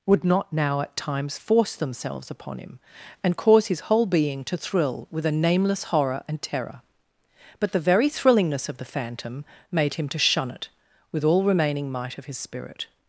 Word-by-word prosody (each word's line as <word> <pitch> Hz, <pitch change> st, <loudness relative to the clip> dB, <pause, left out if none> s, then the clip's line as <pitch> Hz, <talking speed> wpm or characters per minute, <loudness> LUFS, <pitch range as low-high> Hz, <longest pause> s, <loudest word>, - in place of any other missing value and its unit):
would 200 Hz, 0 st, +4 dB
not 180 Hz, +1 st, +2 dB
now 145 Hz, -2 st, 0 dB
at -, -, -8 dB
times 145 Hz, 0 st, -4 dB
force 225 Hz, -1 st, +2 dB
themselves 120 Hz, -, -7 dB
upon 65 Hz, -2 st, -10 dB
him, -, -, -15 dB, 0.4 s
and 180 Hz, -1 st, +1 dB
cause 220 Hz, -1 st, +6 dB
his 185 Hz, -7 st, -2 dB
whole 225 Hz, +2 st, +3 dB
being 150 Hz, -8 st, 0 dB
to 180 Hz, -, -4 dB
thrill 165 Hz, -8 st, -2 dB
with 160 Hz, 0 st, -5 dB
a 160 Hz, -, +2 dB
nameless 180 Hz, +5 st, +1 dB
horror 135 Hz, -5 st, 0 dB
and 155 Hz, 0 st, -6 dB
terror. -, -, -6 dB, 0.8 s
But 205 Hz, -2 st, -1 dB
the 185 Hz, -, +1 dB
very 190 Hz, -, +4 dB
thrillingness 200 Hz, -, +3 dB
of -, -, -8 dB
the 130 Hz, -, -10 dB
phantom 120 Hz, +1 st, -7 dB, 0.3 s
made 150 Hz, -4 st, +1 dB
him 155 Hz, -3 st, -3 dB
to 160 Hz, -, -5 dB
shun 135 Hz, -2 st, +3 dB
it, -, -, -10 dB, 0.4 s
with 155 Hz, -1 st, -3 dB
all 175 Hz, +5 st, +4 dB
remaining 150 Hz, -8 st, +1 dB
might 125 Hz, 0 st, -6 dB
of 140 Hz, -, -13 dB
his 140 Hz, -3 st, -8 dB
spirit. -, -, -9 dB
155 Hz, 190 wpm, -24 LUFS, 140-185 Hz, 0.8 s, cause